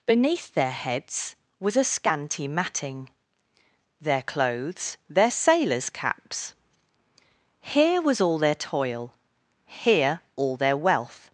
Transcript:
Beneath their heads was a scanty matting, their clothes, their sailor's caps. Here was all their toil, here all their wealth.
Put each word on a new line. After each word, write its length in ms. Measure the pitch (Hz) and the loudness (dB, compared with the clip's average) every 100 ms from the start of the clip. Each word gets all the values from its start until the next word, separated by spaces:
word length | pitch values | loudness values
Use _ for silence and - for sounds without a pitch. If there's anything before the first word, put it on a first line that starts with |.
| - | 4
Beneath 460 | 233 269 339 - | 4 4 0 -4
their 160 | - 131 | -2 -2
heads 640 | 127 135 127 - - - - _ _ | -4 -4 -4 -6 -10 -10 -14 _ _
was 180 | 196 240 | 0 0
a 60 | |
scanty 640 | 262 - - 156 147 - 143 | 0 0 -2 -2 -4 -6 -4
matting, 600 | 160 180 - 139 131 131 _ _ _ _ _ _ _ _ _ | -4 -4 -6 -8 -10 -14 _ _ _ _ _ _ _ _ _
their 220 | 151 135 | -2 -2
clothes, 720 | - 151 127 120 139 185 - - _ | -2 0 0 0 -6 -8 -12 -12 _
their 220 | 156 226 | 2 2
sailor's 640 | - - 339 240 123 - | 4 4 4 2 0 -4
caps. 640 | - 131 - _ - - _ _ _ _ _ _ _ _ _ _ _ | -6 -4 -4 _ -12 -12 _ _ _ _ _ _ _ _ _ _ _
Here 420 | - 285 320 359 | -2 2 4 2
was 180 | 311 254 | 0 2
all 200 | 180 160 | 0 2
their 160 | 151 | 0
toil, 580 | 151 - 147 127 117 120 _ _ _ _ _ | 0 -4 -2 -2 -4 -10 _ _ _ _ _
here 560 | _ - 240 196 135 170 _ - | _ -2 2 4 4 0 _ -4
all 180 | 135 127 | -4 0
their 220 | 135 139 | 0 2
wealth. 500 | 175 147 - - - | 2 0 -2 -16 -20